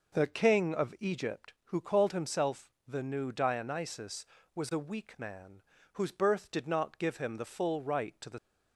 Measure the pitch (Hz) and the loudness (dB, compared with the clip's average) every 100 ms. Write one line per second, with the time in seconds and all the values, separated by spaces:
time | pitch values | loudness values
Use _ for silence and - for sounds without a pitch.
0 | _ 165 147 - 226 208 170 156 131 - | _ 0 0 4 6 6 4 0 -2 -2
1 | 196 156 120 104 - _ _ 170 - 202 | -4 -2 -2 -4 -14 _ _ -6 2 4
2 | 202 190 151 - 143 135 - _ - 135 | 4 2 -2 2 0 0 -14 _ -8 -4
3 | 131 139 135 117 131 120 117 156 165 - | -2 -2 -4 2 2 2 -2 -4 -6 -8
4 | 104 - - - _ - 147 160 147 214 | -10 -10 -14 -20 _ -6 -2 -2 -4 -8
5 | - - 110 95 92 98 _ _ _ - | -10 -10 -10 -10 -16 -20 _ _ _ -4
6 | 185 - 196 208 - 165 135 160 151 - | -4 2 4 4 0 -6 0 0 0 -2
7 | 165 151 127 110 - - 175 156 135 147 | -2 -2 -4 -4 -8 -2 -2 0 0 -2
8 | 107 _ - 113 _ _ _ | -2 _ -14 -14 _ _ _